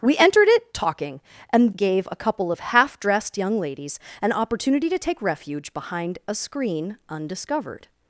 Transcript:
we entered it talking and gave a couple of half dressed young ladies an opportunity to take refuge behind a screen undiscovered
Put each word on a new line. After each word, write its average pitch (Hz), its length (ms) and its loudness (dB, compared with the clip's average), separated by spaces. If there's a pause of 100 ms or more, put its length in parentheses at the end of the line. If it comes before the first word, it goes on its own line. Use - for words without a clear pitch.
we 269 140 4
entered 392 300 6
it 453 260 4
talking 147 480 -4 (320)
and 233 220 6
gave 190 340 0
a - 60 -8
couple 190 360 -2
of 170 120 -2
half - 400 2
dressed 202 360 -2
young 202 220 -2
ladies 143 400 -8 (220)
an 208 100 0
opportunity 269 580 0
to 359 100 -2
take 349 220 -4
refuge 147 520 -6
behind 175 460 -8 (100)
a 208 60 -6
screen 202 600 -6 (120)
undiscovered 160 800 -8 (200)